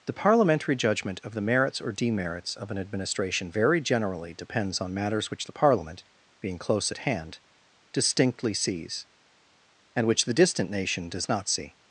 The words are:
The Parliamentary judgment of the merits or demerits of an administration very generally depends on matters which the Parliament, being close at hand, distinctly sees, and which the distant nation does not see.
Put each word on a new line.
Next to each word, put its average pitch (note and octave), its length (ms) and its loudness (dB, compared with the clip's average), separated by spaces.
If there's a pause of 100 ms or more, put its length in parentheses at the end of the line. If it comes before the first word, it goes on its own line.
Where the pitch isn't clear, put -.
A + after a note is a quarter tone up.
The A#2+ 60 -4
Parliamentary F#3 600 4
judgment G#2+ 480 0
of G#2+ 100 -10
the A2 80 -2
merits B2+ 380 2
or - 120 -4
demerits F#2+ 640 -2
of G#2+ 160 -10
an G2 60 -4
administration F#2+ 720 -4
very B2 280 4
generally F#2+ 540 -2
depends F#2+ 480 -4
on F#2 120 -4
matters G#2 360 -2
which - 160 -8
the - 60 -14
Parliament, G2+ 520 2 (360)
being F#2 180 -6
close G2+ 340 0
at - 80 -8
hand, F2+ 400 -4 (540)
distinctly B2+ 600 2
sees, - 520 -4 (880)
and A#2 120 2
which A2+ 180 2
the B2 80 -2
distant A#2 380 4
nation F#2+ 360 -2
does F#2 220 -6
not G2+ 180 -2
see. - 280 -4 (160)